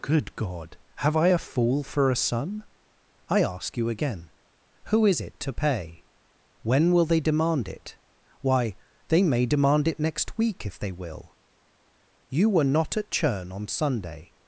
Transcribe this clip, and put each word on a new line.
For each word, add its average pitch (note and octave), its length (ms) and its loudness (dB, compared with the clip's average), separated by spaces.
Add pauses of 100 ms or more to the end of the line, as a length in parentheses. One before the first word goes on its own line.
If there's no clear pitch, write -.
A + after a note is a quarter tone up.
Good C#3 340 -2
God! F2+ 420 -8 (180)
have D3+ 200 0
I D#3+ 120 4
a F3+ 120 4
fool B2+ 440 0
for C3+ 280 2
a B2 60 0
son? E3 480 -4 (640)
I G3 140 2
ask F2+ 340 -4
you A#2 120 0
again, G#2+ 420 -4 (560)
Who A3 180 2
is F#3+ 160 2
it - 200 -10
to C#3 120 -4
pay?"" F#2+ 520 -4 (580)
When D3 300 4
will E3+ 120 4
they E3 160 2
demand D#3 480 0
it?"" - 300 -14 (420)
Why, B2+ 360 0 (320)
they E3+ 140 4
may B2 220 4
demand C#3+ 440 2
it - 100 -4
next - 400 -4
week, A3 260 -2
if G2 140 -8
they G2 140 -4
will! F2 440 -10 (920)
You F3+ 200 2
were F3 160 4
not C#3+ 320 0
at G#3+ 140 -4
churn F#2+ 400 -2
on G2+ 180 -6
Sunday F2+ 680 -4 (120)